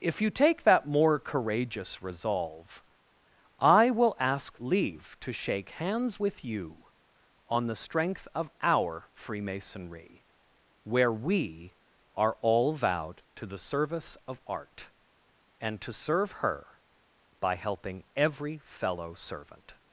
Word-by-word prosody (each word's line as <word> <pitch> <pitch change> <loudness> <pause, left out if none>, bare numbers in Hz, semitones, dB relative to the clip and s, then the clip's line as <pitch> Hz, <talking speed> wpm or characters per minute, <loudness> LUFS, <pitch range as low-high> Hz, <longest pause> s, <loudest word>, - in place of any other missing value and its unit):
If 170 -2 -1
you 215 0 +2
take 305 +8 +4
that - - +7
more 150 +1 +5
courageous 115 -7 -2
resolve 85 -3 -5 0.8
I 230 +4 +9
will 235 -2 +4
ask 130 +1 -1
leave 120 - -1
to - - -6
shake 100 -1 -3
hands 215 +6 -2
with 200 -7 -2
you 90 -9 -7 0.6
on 120 0 +1
the 115 - -3
strength 165 - -2
of 165 -1 -3
our 90 - +2
freemasonry, 95 -5 -9 0.6
where 120 +2 +4
we 110 - -2 0.4
are 110 +1 +2
all 115 +5 +4
vowed 155 -5 -2
to - - -10
the 100 0 -10
service 150 - -3
of 130 -1 -10
art, - - -9 0.7
and 110 -3 -5
to - - -7
serve 170 - 0
her - - -4 0.6
by 90 - +1
helping 95 -1 -6
every 150 +1 0
fellow 90 - -5
servant." - - -10
120 Hz, 125 wpm, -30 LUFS, 95-160 Hz, 0.8 s, I